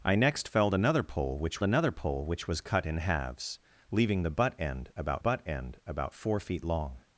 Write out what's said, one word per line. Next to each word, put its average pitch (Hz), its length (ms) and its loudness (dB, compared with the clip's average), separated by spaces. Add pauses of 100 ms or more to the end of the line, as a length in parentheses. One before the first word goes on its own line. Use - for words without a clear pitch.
I 95 120 4
next 131 340 2
felled 104 240 4
another 123 300 4
pole 67 340 -2
which 80 260 -2
another 120 280 2
pole 71 320 -2
which 82 240 -4
was 85 140 -2
cut 87 260 0
in 78 120 -2
halves, 73 600 -4 (320)
leaving 101 320 2
the 82 80 0
butt 120 280 0
end 65 380 -4
about 73 280 -4
butt 127 280 -2
end 65 400 -6
about 71 280 -6
four 107 240 -2
feet 90 260 -4
long. 78 340 -2 (200)